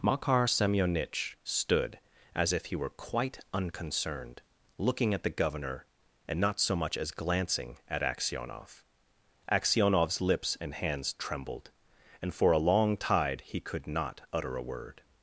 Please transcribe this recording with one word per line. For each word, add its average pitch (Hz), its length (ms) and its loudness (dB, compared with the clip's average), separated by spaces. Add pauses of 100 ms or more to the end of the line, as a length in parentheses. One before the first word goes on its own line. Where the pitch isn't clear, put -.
Makar 123 440 4
Semyonich 95 960 0
stood - 560 0 (360)
as 87 180 2
if 87 140 -2
he - 100 -4
were 69 120 -2
quite - 500 -6 (140)
unconcerned, 78 880 -4 (360)
looking 110 360 2
at 95 120 -2
the 90 40 2
Governor 73 580 -2 (400)
and 80 120 -2
not 101 220 0
so - 140 0
much 80 220 -2
as 78 140 -4
glancing 82 680 -2 (120)
at 76 120 -2
Aksionov. 62 800 -6 (680)
Aksionov's 98 720 4
lips - 400 2
and 76 120 -6
hands 71 400 -4
trembled, - 580 -8 (500)
and 90 120 -2
for 90 200 6
a 80 60 6
long 104 360 4
tide 76 500 0
he - 140 -6
could - 280 -6
not 76 340 -4 (100)
utter 71 240 -4
a 62 80 -4
word. 62 380 -10 (220)